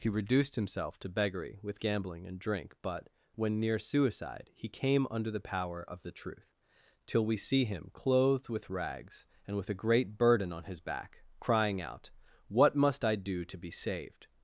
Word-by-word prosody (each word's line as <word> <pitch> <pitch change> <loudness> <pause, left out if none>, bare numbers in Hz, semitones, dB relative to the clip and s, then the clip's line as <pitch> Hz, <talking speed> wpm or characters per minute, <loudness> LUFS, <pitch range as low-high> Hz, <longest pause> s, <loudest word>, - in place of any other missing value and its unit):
He 115 - +1
reduced 125 +7 +2
himself 100 -5 -3
to 95 - -8
beggary 100 +1 -2
with 105 -1 -7
gambling 95 -5 -2
and 90 0 -10
drink, 105 -2 -4
but, - - -6 0.3
when 110 -1 0
near 110 0 +2
suicide, 130 +2 0
he - - -9
came 135 0 +3
under 110 0 -2
the 105 -2 -4
power 90 -3 -4
of 90 -1 -13
the - - -9
truth, - - -13 0.5
till 115 -2 +2
we 110 0 +2
see 130 +5 +3
him 95 -3 -7
clothed 130 +1 +3
with 110 -4 -5
rags 95 -1 -6 0.2
and 100 0 -3
with 100 - -5
a 100 -2 -4
great 115 -1 +3
burden 115 -7 +5
on 85 - -9
his 95 -4 -9
back, - - -8
crying 105 -5 +2
out, - - -10 0.4
'What - - +6
must 140 -2 +4
I 110 -1 +4
do 95 -3 -4
to 95 - -11
be 85 0 -10
saved?' - - -5
105 Hz, 185 wpm, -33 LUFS, 95-115 Hz, 0.5 s, What